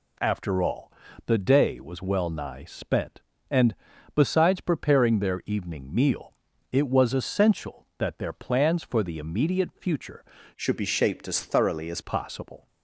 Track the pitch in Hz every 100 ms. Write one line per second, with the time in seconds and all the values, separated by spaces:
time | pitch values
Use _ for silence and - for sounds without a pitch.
0 | _ _ 117 101 - 92 85 - - _
1 | - - - 113 92 139 107 64 67 85
2 | 92 98 87 80 69 64 73 - - 120
3 | - - _ _ _ 135 120 - _ -
4 | - - 139 160 165 190 - 170 147 139
5 | 120 110 95 92 - 104 90 78 67 92
6 | 143 - - _ _ _ _ 131 139 131
7 | 123 131 - - 214 - - - _ _
8 | 95 - 90 - - 127 151 170 - 120
9 | 90 80 78 90 160 185 175 _ 185 156
10 | - - _ - - - - 110 98 -
11 | 113 92 - - - 135 104 80 82 85
12 | - 85 - - 85 - _ _